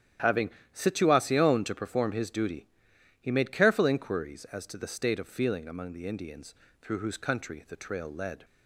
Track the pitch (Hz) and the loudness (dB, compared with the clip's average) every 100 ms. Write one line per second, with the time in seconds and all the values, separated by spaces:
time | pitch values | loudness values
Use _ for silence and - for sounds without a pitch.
0 | _ - 113 110 107 - _ - 190 - | _ 0 2 2 -2 -8 _ -2 0 4
1 | 165 143 - 135 160 120 98 101 104 123 | 6 6 4 4 6 4 2 -6 -4 -2
2 | 113 107 110 110 107 78 _ _ _ _ | 0 -2 -2 -2 -2 -4 _ _ _ _
3 | _ _ - 127 127 - 208 214 156 139 | _ _ -2 0 0 4 4 6 2 2
4 | - 92 73 69 - 101 - 98 - - | -2 -4 -4 -12 -10 -12 -10 -10 -10 -4
5 | 123 101 92 - 127 92 80 87 90 85 | -2 -2 -6 -2 0 0 -6 -8 -8 -8
6 | 90 104 82 73 - _ _ _ - 107 | -6 -6 -8 -12 -18 _ _ _ -6 -4
7 | 107 - - 123 - 78 - 87 - 98 | -4 -4 -4 -4 -6 -12 -12 -16 -8 -6
8 | 80 76 95 78 - _ | -6 -6 -8 -8 -18 _